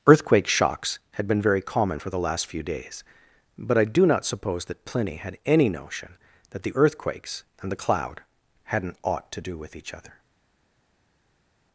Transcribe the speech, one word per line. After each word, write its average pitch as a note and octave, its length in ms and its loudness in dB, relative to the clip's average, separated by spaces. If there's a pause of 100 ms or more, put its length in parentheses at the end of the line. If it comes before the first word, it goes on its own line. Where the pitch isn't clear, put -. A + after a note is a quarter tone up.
Earthquake C#3+ 400 8
shocks - 520 0 (120)
had G#2 160 -4
been G#2 140 2
very G2 200 2
common F#2+ 380 -2
for E2 140 -8
the F#2 80 -4
last E2+ 280 -2
few D#2 160 -8
days; D2+ 400 -10 (560)
but A2+ 180 0
I A2 80 6
do C3 220 4
not C3 180 2
suppose F#2+ 420 -6
that - 180 -12
Pliny G2+ 320 -4
had F#2+ 280 -12
any D3 240 4
notion - 480 -8 (340)
that - 120 -10
the A2+ 140 -6
earthquakes - 680 0 (180)
and G2 120 -6
the F#2+ 40 -4
cloud D#2+ 460 -2 (440)
hadn't F#2 380 -4
aught F2+ 300 -4
to - 80 -10
do F2+ 180 -10
with D#2 200 -14
each - 180 -14
other. - 200 -20 (1600)